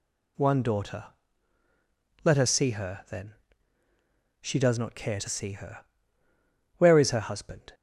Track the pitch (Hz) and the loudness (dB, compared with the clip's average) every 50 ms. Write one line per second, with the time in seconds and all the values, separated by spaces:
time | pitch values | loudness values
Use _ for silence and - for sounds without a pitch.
0 | _ _ _ _ _ _ _ - 143 139 139 135 120 120 107 101 98 - - 104 | _ _ _ _ _ _ _ 0 0 2 2 2 0 0 -2 -2 -4 -8 -12 -14
1 | - - _ _ _ _ _ _ _ _ _ _ _ _ _ _ _ _ _ _ | -14 -16 _ _ _ _ _ _ _ _ _ _ _ _ _ _ _ _ _ _
2 | _ _ _ _ _ 170 151 139 - - - - 143 127 107 107 101 90 95 95 | _ _ _ _ _ 2 2 4 2 0 0 0 -2 -2 -2 -6 -8 -8 -10 -12
3 | - _ 101 98 98 107 104 _ _ _ _ _ _ _ _ _ _ _ _ _ | -14 _ -12 -12 -12 -14 -20 _ _ _ _ _ _ _ _ _ _ _ _ _
4 | _ _ _ _ _ _ _ _ - - - 139 131 123 117 117 117 107 - - | _ _ _ _ _ _ _ _ -10 -4 -2 2 2 2 0 0 -4 -8 -8 -10
5 | - 123 104 98 - - - - - 98 98 - - - - - _ _ _ _ | -8 -8 -6 -6 -8 -8 -8 -8 -8 -10 -10 -12 -14 -16 -16 -20 _ _ _ _
6 | _ _ _ _ _ _ _ _ _ _ _ _ _ _ _ _ 175 175 165 151 | _ _ _ _ _ _ _ _ _ _ _ _ _ _ _ _ 8 8 8 8
7 | 139 - - 113 98 - 104 - - - 95 101 _ - - _ | 6 4 0 -4 -6 -6 -10 -10 -12 -16 -18 -18 _ -20 -20 _